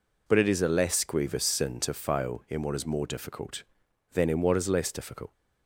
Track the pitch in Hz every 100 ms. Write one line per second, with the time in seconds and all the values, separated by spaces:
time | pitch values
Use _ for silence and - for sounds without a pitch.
0 | _ _ _ 107 101 92 87 85 90 -
1 | - 80 71 65 - - 69 60 - 71
2 | - 71 64 60 _ 78 73 71 73 76
3 | 73 64 - - - - - _ _ _
4 | _ 90 82 80 87 92 92 90 - -
5 | - - - _ _ _